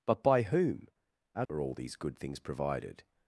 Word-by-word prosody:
But 115 - +2
by 130 -3 +8
whom; 165 +8 +2 0.5
out - - -1
are 75 0 -3
all 65 -2 -2
these 60 0 -8
good - - -6
things 70 -1 -8
provided? 70 -2 -4
70 Hz, 185 wpm, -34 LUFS, -, 0.5 s, by